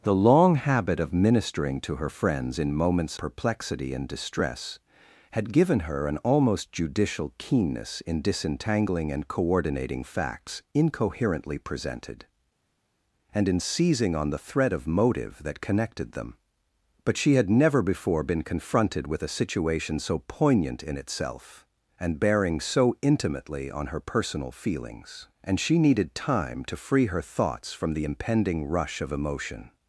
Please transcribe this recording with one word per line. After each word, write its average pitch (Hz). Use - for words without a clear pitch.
The 101
long 143
habit 117
of 78
ministering 87
to 73
her 71
friends 67
in 73
moments 87
perplexity 71
and 65
distress -
had 110
given 165
her 76
an 73
almost 127
judicial 80
keenness 71
in 82
disentangling 90
and 73
coordinating 73
facts -
incoherently 101
presented, 62
and 104
in 90
seizing 120
on 76
the 73
thread 131
of 67
motive 80
that 76
connected 101
them; 57
but 110
she 143
had 117
never 139
before 87
been 82
confronted 87
with 78
a 78
situation 80
so 80
poignant 92
in 71
itself, -
and 82
bearing 98
so 127
intimately 73
on 73
her 76
personal -
feelings; 58
and 95
she 165
needed 123
time 67
to -
free 135
her 87
thoughts -
from 80
the 78
impending 85
rush 78
of 73
emotion. 71